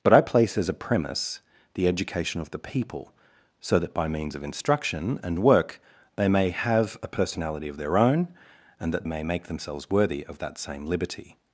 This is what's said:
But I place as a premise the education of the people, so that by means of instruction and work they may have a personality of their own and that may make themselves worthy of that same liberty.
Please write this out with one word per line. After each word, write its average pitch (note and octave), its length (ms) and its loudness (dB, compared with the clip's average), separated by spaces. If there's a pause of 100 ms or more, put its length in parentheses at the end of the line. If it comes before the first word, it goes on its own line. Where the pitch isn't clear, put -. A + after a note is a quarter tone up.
But G#2 100 8
I C3+ 80 10
place A#2 360 2
as F2+ 120 0
a F#2 40 -4
premise - 680 -4 (320)
the F#2 140 2
education F2 540 -2
of - 100 -10
the D2 80 -10
people, - 540 -8 (460)
so - 200 0
that E2+ 140 -4
by E2 140 -2
means D#2 280 -4
of C#2+ 80 -8
instruction F#2 800 -2
and E2+ 160 -2
work G#2 400 4 (360)
they G2+ 120 2
may G2 220 4
have A2+ 540 0
a - 40 -10
personality D#2+ 600 -4
of C#2+ 100 -10
their D2 200 0
own C#3 300 4 (520)
and E2 140 -2
that - 120 -4
may D#2+ 180 -6
make F2 220 -4
themselves D2 460 -10
worthy F2+ 340 2
of C#2+ 140 -16
that D2+ 200 -10
same D2 280 -10
liberty. E2 500 -4 (160)